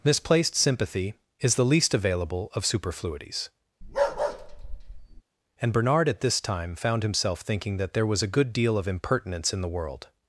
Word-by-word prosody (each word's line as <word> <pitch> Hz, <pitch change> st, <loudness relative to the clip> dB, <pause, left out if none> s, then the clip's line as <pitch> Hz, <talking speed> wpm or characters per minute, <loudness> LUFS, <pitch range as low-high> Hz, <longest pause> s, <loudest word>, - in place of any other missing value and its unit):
Misplaced 160 Hz, +2 st, +4 dB
sympathy 105 Hz, -7 st, +1 dB, 0.3 s
is 125 Hz, -3 st, +5 dB
the 125 Hz, +2 st, +3 dB
least 150 Hz, +5 st, +5 dB
available 90 Hz, -3 st, -1 dB
of -, -, -2 dB
superfluities, -, -, -3 dB, 2.1 s
and 120 Hz, -1 st, 0 dB
Bernard 145 Hz, +7 st, +4 dB
at -, -, -5 dB
this 125 Hz, -4 st, +3 dB
time 90 Hz, -4 st, -5 dB
found 115 Hz, +5 st, -1 dB
himself 90 Hz, -4 st, 0 dB
thinking 100 Hz, -2 st, -4 dB
that 95 Hz, -3 st, -4 dB
there 110 Hz, 0 st, +2 dB
was 105 Hz, -2 st, +1 dB
a 110 Hz, -3 st, -2 dB
good 140 Hz, -5 st, +3 dB
deal 115 Hz, -2 st, +2 dB
of 100 Hz, -1 st, -2 dB
impertinence 90 Hz, -3 st, -1 dB
in 100 Hz, -4 st, -5 dB
the 85 Hz, 0 st, -5 dB
world. 85 Hz, -3 st, -7 dB
110 Hz, 160 wpm, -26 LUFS, 90-125 Hz, 2.1 s, is